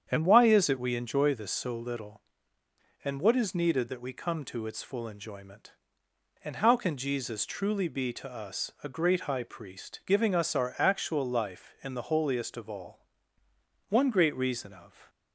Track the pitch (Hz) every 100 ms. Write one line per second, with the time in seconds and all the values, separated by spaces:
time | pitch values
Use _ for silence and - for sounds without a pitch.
0 | _ 151 160 226 240 214 180 131 123 120
1 | 120 139 147 120 101 - 127 117 120 117
2 | 104 104 _ _ _ _ _ _ _ _
3 | 143 139 180 247 208 170 170 139 117 123
4 | 127 123 - 160 135 120 110 - - 127
5 | 117 101 110 98 98 104 - _ _ _
6 | _ _ _ _ 160 131 214 247 185 139
7 | 135 139 120 110 - - 202 208 175 131
8 | 127 120 131 120 101 - - _ 143 131
9 | 170 180 - 131 120 - 101 98 - -
10 | - 202 220 180 160 139 123 - 160 196
11 | - 156 127 120 104 - - - 139 127
12 | - 160 151 123 113 - 104 101 90 -
13 | _ _ _ _ _ _ _ _ _ 220
14 | 277 208 156 131 131 120 101 92 95 -
15 | - _ _